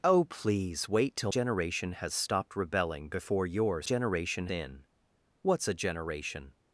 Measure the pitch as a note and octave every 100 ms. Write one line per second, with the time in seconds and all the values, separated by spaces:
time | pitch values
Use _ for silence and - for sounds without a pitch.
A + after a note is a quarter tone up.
0 | F3+ F#3 D#3+ - G#2+ G2+ F#2 E2 - G#2+
1 | C#3 - G#2 B2+ B2 G2 E2+ - F2+ F2+
2 | E2 - - G2 - G2+ F2 G2 F2 D2+
3 | D2+ F#2 - G2 F#2 F#2+ A2 E2 - B2
4 | A#2+ F2+ F2 - F2+ F2+ C2+ C2+ - _
5 | _ _ _ _ F#3+ F3+ - F2 G2 E2
6 | E2 D2+ - D2 C#2 _ _